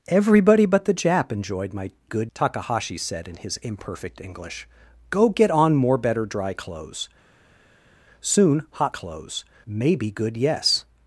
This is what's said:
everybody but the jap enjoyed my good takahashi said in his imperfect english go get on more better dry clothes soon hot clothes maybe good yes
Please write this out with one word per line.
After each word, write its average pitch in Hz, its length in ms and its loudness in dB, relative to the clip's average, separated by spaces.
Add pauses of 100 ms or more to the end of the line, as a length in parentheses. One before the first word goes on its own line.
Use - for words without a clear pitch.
everybody 208 580 6
but 196 200 2
the 202 80 2
jap 170 380 0
enjoyed 98 420 -6
my 98 180 -8 (140)
good 113 280 -4
takahashi 113 640 -4
said 85 300 -8
in 85 80 -14
his - 220 -10
imperfect 101 640 -10
english 90 480 -14 (420)
go 214 200 4
get 208 200 2
on 156 260 4
more 127 220 4
better 113 280 0
dry 98 280 -6
clothes 78 540 -12 (1120)
soon 156 520 2
hot - 240 -4
clothes 80 540 -12 (240)
maybe 113 440 -2
good 110 260 -4
yes - 480 0 (220)